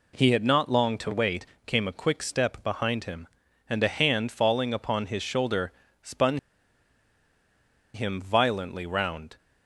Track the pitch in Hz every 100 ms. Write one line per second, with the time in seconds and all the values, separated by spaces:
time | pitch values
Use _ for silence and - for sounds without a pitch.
0 | _ - 131 120 113 143 151 123 117 110
1 | - 107 110 87 - _ - 120 98 -
2 | 160 151 - - 120 - 107 101 113 117
3 | 107 82 85 _ _ _ _ 110 107 -
4 | 151 113 117 - 113 120 123 113 - 107
5 | 98 104 - 131 127 101 90 _ _ _
6 | - - 131 143 _ _ _ _ _ _
7 | _ _ _ _ _ _ _ _ _ 104
8 | 107 95 92 110 123 98 90 90 87 95
9 | 92 80 78 - _ _